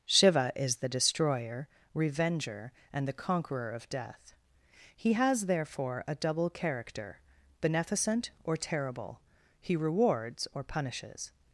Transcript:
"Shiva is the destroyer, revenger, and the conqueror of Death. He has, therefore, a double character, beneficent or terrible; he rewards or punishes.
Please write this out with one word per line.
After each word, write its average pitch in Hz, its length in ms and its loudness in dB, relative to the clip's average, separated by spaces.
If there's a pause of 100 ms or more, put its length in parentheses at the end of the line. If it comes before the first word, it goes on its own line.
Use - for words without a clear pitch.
"Shiva 156 480 6
is 131 220 0
the 127 120 -4
destroyer, 127 760 0 (260)
revenger, 151 760 -2 (200)
and 139 160 -2
the 135 60 -4
conqueror 139 560 -2
of 117 200 -10
Death. - 440 -10 (640)
He 226 180 2
has, 240 360 2
therefore, 147 600 -2
a 151 80 -2
double 165 340 0
character, 117 720 -6 (400)
beneficent 180 720 0 (140)
or 160 100 0
terrible; 131 640 -4 (400)
he 180 160 0
rewards 156 800 2
or 135 100 -6
punishes. - 680 -6 (200)